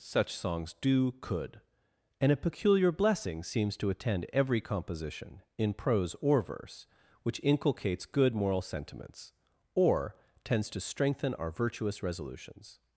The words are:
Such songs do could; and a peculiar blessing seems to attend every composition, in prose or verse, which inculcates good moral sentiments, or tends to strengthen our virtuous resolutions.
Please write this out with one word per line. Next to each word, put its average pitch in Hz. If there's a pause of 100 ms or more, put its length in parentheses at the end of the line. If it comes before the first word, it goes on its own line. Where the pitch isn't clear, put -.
Such -
songs 85
do 131
could; 80 (600)
and 139
a 143
peculiar 185
blessing 160
seems 104
to 101
attend 95
every 131
composition, 82 (160)
in 107
prose 104
or 143
verse, - (360)
which -
inculcates 143
good 131
moral 98
sentiments, - (420)
or 104 (280)
tends 107
to 95
strengthen 139
our 82
virtuous 113
resolutions. 85 (200)